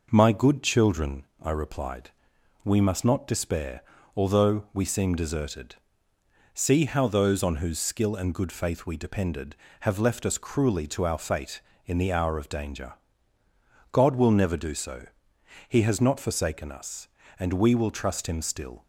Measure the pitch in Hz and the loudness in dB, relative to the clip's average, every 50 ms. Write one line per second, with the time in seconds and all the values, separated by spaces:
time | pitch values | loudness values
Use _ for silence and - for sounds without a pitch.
0 | _ _ - 107 110 113 107 107 123 139 151 131 - - - 120 110 107 90 80 | _ _ 6 6 8 6 6 4 4 4 4 2 -2 0 4 4 4 4 4 0
1 | 78 69 69 69 - _ _ _ - 78 78 78 76 71 - - 71 65 65 62 | -2 -4 -4 -8 -12 _ _ _ -6 -4 -4 -4 -4 -6 -8 -8 -8 -8 -10 -12
2 | 62 - _ _ _ _ _ _ _ _ _ _ _ 101 101 104 101 98 90 - | -16 -20 _ _ _ _ _ _ _ _ _ _ _ 2 4 4 4 4 2 2
3 | - 123 127 139 - - 117 - - _ 95 80 71 65 62 58 _ _ - - | 2 0 0 0 -2 -6 -6 -6 -2 _ -4 -4 -4 -6 -10 -14 _ _ -20 -20
4 | _ _ _ 104 98 95 101 104 104 104 104 107 104 _ - 98 95 - - - | _ _ _ -2 0 4 4 4 6 4 2 0 -4 _ -4 -4 -2 -2 -2 0
5 | 98 92 87 82 85 73 82 78 76 73 - 71 62 - - _ _ _ _ _ | 0 0 0 0 -2 -4 -4 -4 -6 -6 -10 -14 -16 -18 -20 _ _ _ _ _
6 | _ _ _ _ _ _ _ _ _ _ _ - - - 135 165 156 120 - 143 | _ _ _ _ _ _ _ _ _ _ _ -6 2 2 4 2 2 0 0 0
7 | 131 113 95 101 101 101 98 92 98 90 82 71 82 85 80 - - - - - | 0 2 2 2 4 4 2 2 0 -2 -2 -2 -4 -4 -4 -4 -6 -6 -4 -2
8 | 110 104 107 95 92 90 82 - 95 85 - - - 87 85 - - 90 82 76 | -2 -2 -2 -2 -4 -4 -2 -2 -6 -6 -4 -6 -4 -4 -4 -6 -8 -10 -8 -8
9 | - - - 104 95 90 76 71 67 71 - _ - - - _ - 113 98 95 | -10 -8 -6 -4 -4 -4 -4 -6 -10 -12 -16 _ -20 -20 -20 _ -4 -2 0 2
10 | 110 120 117 - - 101 - - - - - 143 139 127 101 85 78 76 - - | 0 0 0 0 -4 -6 -6 -6 -10 -6 -2 2 2 2 2 0 -4 -6 -4 -2
11 | 90 85 80 76 - - 98 76 69 - - - _ _ _ _ _ - 90 87 | -2 -2 -2 -4 -2 -4 -4 -4 -4 -10 -14 -18 _ _ _ _ _ -4 -2 0
12 | 90 95 90 85 85 80 80 78 73 - - 73 73 71 69 - 65 69 - _ | 0 0 0 0 0 0 -2 -4 -6 -8 -8 -8 -8 -8 -10 -12 -12 -14 -16 _
13 | _ _ _ _ _ _ _ _ _ _ _ _ _ _ _ _ _ _ - 131 | _ _ _ _ _ _ _ _ _ _ _ _ _ _ _ _ _ _ 2 4
14 | 127 147 135 123 123 117 107 101 98 85 82 78 82 78 71 - - 71 65 62 | 4 4 4 4 4 6 6 6 4 2 0 -4 -4 -6 -8 -8 -10 -10 -12 -14
15 | 62 - _ _ _ _ _ _ _ _ - - - _ - 120 101 117 107 90 | -16 -20 _ _ _ _ _ _ _ _ -20 -20 -10 _ 2 2 4 4 2 4
16 | 123 127 139 - - - - - 92 80 78 - 78 73 69 64 - - - - | 2 2 2 0 -4 -4 -2 -2 -2 -2 -4 -6 -12 -14 -14 -14 -14 -14 -14 -14
17 | - _ _ _ _ - - - 95 90 90 92 107 120 120 117 113 104 - - | -18 _ _ _ _ -20 -10 -6 -2 -2 2 4 4 4 4 4 0 -2 -4 -2
18 | - 98 - - - - 85 82 80 - - - 73 64 60 - _ | -4 -4 -4 -4 -6 -6 -6 -4 -4 -6 -8 -8 -10 -12 -14 -16 _